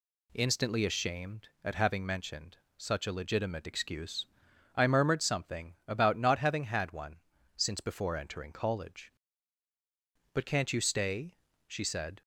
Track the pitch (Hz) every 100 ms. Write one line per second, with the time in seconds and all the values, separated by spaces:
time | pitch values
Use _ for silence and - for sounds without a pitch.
0 | _ _ _ - 127 - 123 113 101 -
1 | 92 87 90 110 - _ - 101 107 101
2 | 95 95 - 76 80 - _ _ - 107
3 | - 92 90 107 101 82 82 - - 80
4 | 80 - - _ _ - _ - 127 135
5 | 147 160 - 95 - 85 82 - - 107
6 | 110 110 123 135 151 151 123 110 92 80
7 | 73 80 _ _ _ - - 98 - -
8 | 92 80 73 - 73 - 113 113 82 -
9 | - _ _ _ _ _ _ _ _ _
10 | _ _ _ - - 143 135 120 - -
11 | 98 101 165 _ _ _ _ - 104 90
12 | 80 98